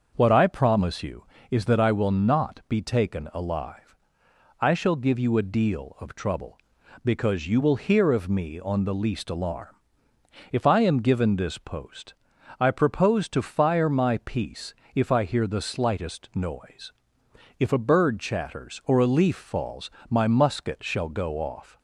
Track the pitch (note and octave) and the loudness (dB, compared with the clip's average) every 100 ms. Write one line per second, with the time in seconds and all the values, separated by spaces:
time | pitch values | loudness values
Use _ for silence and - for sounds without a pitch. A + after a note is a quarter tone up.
0 | _ - A#2 A2 F#3 - B2+ A2 F2+ - | _ 2 4 6 4 2 2 4 0 -4
1 | D2 B1 _ - _ A#2+ G#2 A2+ A2 G#2 | -12 -12 _ -20 _ -2 2 2 4 2
2 | G2+ G2 G2+ D3+ C3+ - _ A2 - B2 | 2 2 2 2 -2 -8 _ -6 0 0
3 | G2+ E2 D2+ E2+ F2 D#2+ B1 - _ _ | 0 -4 -8 -8 -4 -4 -6 -14 _ _
4 | _ _ _ _ _ _ D#3 E3+ F#3+ D#3 | _ _ _ _ _ _ 0 2 0 0
5 | B2+ A#2+ B2 A2+ G2 A2+ A2 E2 C2+ - | 0 2 2 0 0 0 0 -2 -8 -14
6 | D#2 - G#2+ E2 A#1+ _ _ _ _ - | -16 -8 -4 -4 -8 _ _ _ _ -6
7 | A#2+ A2+ A2+ F#2+ D#2+ A#2+ D3 C3+ - G#3 | -2 0 0 0 0 2 2 0 2 2
8 | F3+ A#2 E2+ G2 E2 D#2+ F#2 G2+ G2 G2 | 4 0 0 -2 -2 -8 -4 -2 -2 -2
9 | G#2+ F#2 - E2+ F2+ E2+ - _ _ _ | -4 -4 -8 -6 -4 -6 -12 _ _ _
10 | _ _ _ - - B2 C#3 F#3+ G#3+ C#3 | _ _ _ -20 -6 0 2 4 4 2
11 | A#2 B2 A2+ F#2+ F2 - - E2 - - | 2 2 2 2 -2 -6 -12 -12 -12 -20
12 | - _ _ _ - - B2+ - D3 - | -20 _ _ _ -20 0 0 2 0 2
13 | F#3+ A3+ - C#3 - - D3+ E3+ D#3+ C3+ | 2 2 0 -4 -4 0 2 2 2 2
14 | B2+ A2+ - B2+ E2 - - _ _ C3+ | 0 0 -4 -6 -6 -10 -18 _ _ -4
15 | B2 B2 G#2 A#2+ G#2+ G2+ - - A#2+ G2 | 0 0 0 -2 0 -2 -4 -2 -2 -2
16 | E2 - - G2 F2+ C2+ - _ - _ | -6 -12 -8 -6 -6 -8 -16 _ -20 _
17 | _ _ _ _ - _ C3 C3+ A2+ E3 | _ _ _ _ -20 _ 0 0 2 4
18 | E3 G#2+ - G2 C#2 - B1+ - - B2+ | 4 -2 -6 -6 -6 -12 -14 -10 0 2
19 | B2 C3+ F#3 - - F2+ A#1+ - - - | 4 4 2 0 -6 -6 -6 -10 -16 -18
20 | - A2+ A2 A#2 C#3+ - - - - G#2 | -2 2 4 4 4 0 -8 -8 -6 -4
21 | E2 D#2 F2 D2+ D2+ A#1+ - _ | -4 -4 -6 -4 -6 -10 -20 _